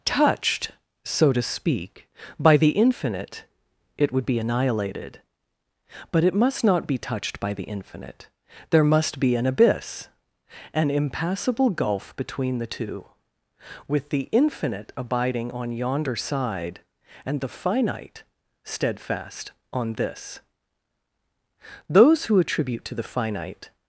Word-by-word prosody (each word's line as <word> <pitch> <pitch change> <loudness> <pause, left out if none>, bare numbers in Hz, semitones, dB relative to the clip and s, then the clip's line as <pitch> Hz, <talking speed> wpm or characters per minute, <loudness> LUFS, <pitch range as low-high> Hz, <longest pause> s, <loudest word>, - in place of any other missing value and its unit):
Touched, - - +2 0.3
so 145 -4 +3
to 120 - +1
speak, 120 - -4 0.3
by 155 -2 +8
the 150 0 +5
infinite, 155 - 0 0.5
it 145 -1 +2
would 130 -1 -1
be 120 -3 0
annihilated. 115 -3 -2 0.9
But 165 0 +3
it 180 - +4
must 245 +5 +2
not 185 -5 +3
be 135 -3 0
touched 115 -3 -5
by 100 0 -3
the 95 -2 -7
infinite. 100 -1 -11 0.4
There 160 -2 +6
must 155 -1 +2
be 125 -3 +3
an 120 +2 -1
abyss, 130 - +2 0.7
an 155 -2 +2
impassable 180 - 0
gulf 105 - -3
between 130 -1 -3
the 115 -1 -5
two, - - -7 0.8
with 145 0 -2
the 135 -2 -2
infinite 155 - 0
abiding 125 -1 -2
on 120 -1 -6
yonder 130 +2 -2
side 110 - -4 0.4
and 140 +1 -3
the 135 - -3
finite 205 - -3 0.4
steadfast - - -5 0.2
on 115 -3 -3
this. - - -6 1.5
Those 295 - +8
who 210 -3 +4
attribute 130 -8 -1
to 125 - -7
the 115 - -4
finite 110 -5 -6
130 Hz, 125 wpm, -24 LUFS, 120-160 Hz, 1.5 s, by